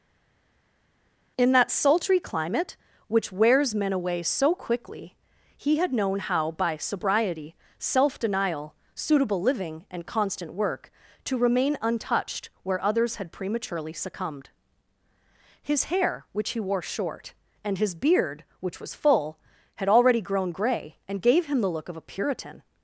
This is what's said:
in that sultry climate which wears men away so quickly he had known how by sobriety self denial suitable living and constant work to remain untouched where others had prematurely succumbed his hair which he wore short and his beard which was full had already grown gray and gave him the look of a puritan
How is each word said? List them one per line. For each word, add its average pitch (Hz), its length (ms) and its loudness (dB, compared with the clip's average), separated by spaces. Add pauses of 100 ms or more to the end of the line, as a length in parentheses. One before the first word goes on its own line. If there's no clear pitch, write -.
(1400)
in 254 140 6
that 254 200 4
sultry 339 480 4
climate 185 580 -4 (300)
which 220 240 0
wears 233 440 4
men 196 160 0
away 175 320 -2
so 330 320 2
quickly 165 640 -6 (400)
he 294 200 2
had 330 140 0
known 196 280 0
how 165 320 -2
by 165 260 -2
sobriety 190 800 -2 (240)
self 269 400 0
denial 190 560 -2 (180)
suitable 214 480 2
living 185 480 -2
and 175 160 -8
constant 196 480 -2
work 175 380 -4 (320)
to 262 140 -2
remain 247 440 2
untouched - 680 -2 (140)
where 185 200 -2
others 226 320 0
had 175 160 -8
prematurely 190 640 -6
succumbed 156 560 -8 (1120)
his 294 220 -2
hair 196 500 -2
which 208 160 -2
he 233 100 -4
wore 190 220 -2
short - 520 -6 (300)
and 196 140 -2
his 185 180 -2
beard 180 480 0 (160)
which 180 200 -6
was - 140 -12
full 180 440 2 (380)
had 190 120 -2
already 240 320 6
grown 190 320 -2
gray 185 460 -2 (120)
and 196 140 -4
gave 294 240 4
him 277 160 0
the 190 80 2
look 160 200 -6
of 160 80 -8
a 156 40 -10
puritan 190 640 -6 (200)